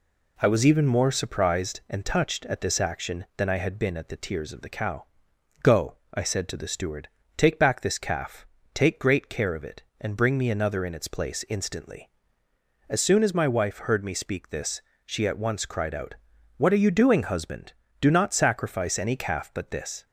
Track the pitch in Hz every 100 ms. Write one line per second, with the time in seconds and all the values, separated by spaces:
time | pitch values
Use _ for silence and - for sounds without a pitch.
0 | _ _ _ _ 104 110 135 156 143 120
1 | 165 - - - 90 87 92 - _ 98
2 | - 180 - - - 101 92 - 92 85
3 | - 87 - - 95 92 92 101 104 82
4 | 80 - - 92 76 - 73 - 107 73
5 | - _ _ _ _ _ 135 110 71 -
6 | _ - 92 98 90 85 80 - 87 76
7 | 73 _ _ - 160 156 143 - 95 -
8 | - 76 67 - - _ _ - 151 -
9 | 131 139 - - 98 80 71 - _ _
10 | 107 104 120 135 127 104 104 101 90 82
11 | - - 73 - - 104 - 85 - 50
12 | - _ _ _ _ _ _ _ - -
13 | - 202 214 175 151 117 104 - - 107
14 | 101 90 - 95 _ 78 - - _ _
15 | - - 101 90 110 104 - - 80 76
16 | 64 - _ _ _ - 151 202 208 180
17 | 262 190 104 90 80 62 - _ _ _
18 | 143 165 - - 135 113 - - 90 -
19 | 101 131 - 76 - - - 76 - -
20 | _